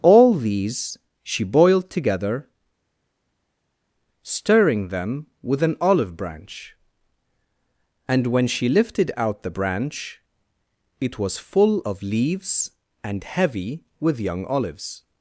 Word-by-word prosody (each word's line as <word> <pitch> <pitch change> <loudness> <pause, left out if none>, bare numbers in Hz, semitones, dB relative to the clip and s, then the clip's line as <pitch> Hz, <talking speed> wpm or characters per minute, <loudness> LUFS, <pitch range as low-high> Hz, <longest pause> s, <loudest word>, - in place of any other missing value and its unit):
All 230 +8 +10
these 110 - -3 0.3
she - - -2
boiled 180 - +5
together, 115 - -2 1.8
stirring 205 - +3
them 110 +11 -5
with 140 +4 -1
an 160 -1 +1
olive 170 - +2
branch; 85 -5 -11 1.3
and 130 -1 +2
when 125 +1 +2
she 125 0 -1
lifted 205 - +2
out 110 -3 -3
the 90 - -6
branch, 95 - -5 0.8
it 125 -4 -5
was 95 -2 -2
full 205 0 +2
of 100 -2 -6
leaves 140 - -1 0.3
and 100 -2 -6
heavy 145 - -3 0.2
with 155 -6 0
young 95 -1 -4
olives. 135 0 -5
125 Hz, 110 wpm, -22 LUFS, -, 1.8 s, All